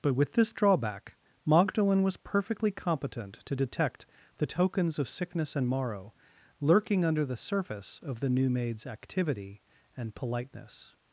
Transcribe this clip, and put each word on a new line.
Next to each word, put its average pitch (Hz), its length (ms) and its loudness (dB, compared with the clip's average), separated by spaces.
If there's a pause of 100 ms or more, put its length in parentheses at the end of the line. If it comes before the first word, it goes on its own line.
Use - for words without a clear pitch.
But 139 140 2
with 139 180 0
this 226 200 2
drawback, 117 600 0 (300)
Magdalen 190 580 4
was 190 140 0
perfectly 208 540 0
competent 127 760 -4
to 143 100 -2
detect 131 500 -2 (320)
the 147 100 0
tokens 170 540 0
of 139 100 -2
sickness 170 460 -4
and 131 120 2
morrow 117 460 -4 (480)
lurking 185 440 4
under 156 200 2
the 127 120 -4
surface 139 680 -6
of 131 160 -6
the 131 100 0
new 131 200 2
maid's 120 360 -2
activity 110 760 -4 (340)
and 113 200 -6
politeness. 120 800 -8 (200)